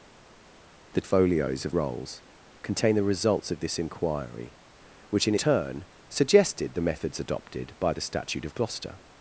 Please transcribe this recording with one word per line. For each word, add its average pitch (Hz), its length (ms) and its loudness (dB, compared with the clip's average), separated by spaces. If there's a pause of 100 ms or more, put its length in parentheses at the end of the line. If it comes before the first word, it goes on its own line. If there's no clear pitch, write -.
(920)
The 90 80 2
folios 80 640 2
of 80 100 -4
Rolls 67 500 -4 (400)
contain 110 320 2
the 104 80 4
results 101 480 2
of 82 80 -4
this 82 220 -4
inquiry, 65 720 -4 (540)
which 104 180 2
in 107 80 2
turn 85 480 0 (240)
suggested 135 680 4
the 85 140 0
methods 78 320 -4
adopted - 580 -6
by 85 140 0
the - 160 -6
Statute - 380 -6
of 73 80 -10
Gloucester. - 420 -6 (240)